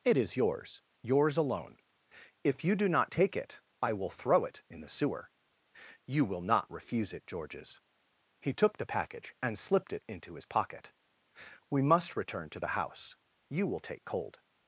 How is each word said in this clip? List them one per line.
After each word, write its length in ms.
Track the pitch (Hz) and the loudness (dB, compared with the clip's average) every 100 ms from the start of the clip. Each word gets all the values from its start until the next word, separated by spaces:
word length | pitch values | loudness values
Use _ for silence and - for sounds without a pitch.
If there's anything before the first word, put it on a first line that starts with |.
It 140 | 254 165 | 6 4
is 180 | 104 | 2
yours, 460 | 127 107 69 - - _ _ | 2 2 2 -8 -18 _ _
yours 340 | 110 139 151 151 | 2 4 4 2
alone. 400 | 143 95 - - _ _ _ - - _ | 0 -2 -6 -18 _ _ _ -20 -20 _
If 200 | 139 131 | 0 2
you 120 | 160 | 0
do 140 | 196 202 | 2 4
not 240 | 151 - | 4 2
take 240 | - 190 | 2 2
it, 260 | - - - _ _ | 2 -6 -16 _ _
I 100 | 120 | -2
will 180 | 104 92 | 0 -4
throw 360 | - 123 180 | -4 4 4
it 180 | 90 - _ | 4 -8 _
in 100 | 80 | -16
the 80 | 76 | -14
sewer. 420 | - 143 71 - _ _ _ _ - - - - | -2 -2 -2 -10 _ _ _ _ -20 -20 -20 -4
You 160 | 143 | 0
will 180 | 110 90 | 0 0
not 300 | 90 110 - | 2 2 2
refuse 400 | 80 - 117 104 | -12 -4 -2 -2
it, 160 | - - | -6 -10
Georges!" 540 | 90 76 71 76 - _ _ _ _ _ _ | -10 -8 -12 -14 -20 _ _ _ _ _ _
He 140 | 143 | -6
took 240 | 127 208 - | 2 2 2
the 160 | 104 | -4
package 420 | 110 76 - - _ | -4 -4 -10 -14 _
and 160 | 123 107 | -4 -4
slipped 320 | - 190 185 | 2 2 2
it 140 | 87 - | -8 -6
into 280 | 92 - | -12 -10
his 100 | 82 | -14
pocket 480 | - 110 101 - - _ _ _ _ - - - _ | -2 -2 0 -8 -18 _ _ _ _ -20 -20 -20 _
"We 120 | 143 | 0
must 340 | 139 170 - | 4 4 2
return 340 | - 95 98 78 | -4 -4 -6 -8
to 100 | - | -6
the 180 | 82 - | -4 -4
house; 380 | 85 - - - _ _ _ | -4 -8 -18 -20 _ _ _
you 180 | 147 190 | -4 -2
will 140 | 85 | -4
take 240 | - - | -6 -12
cold." 340 | - 98 60 - _ _ | -4 -6 -6 -14 _ _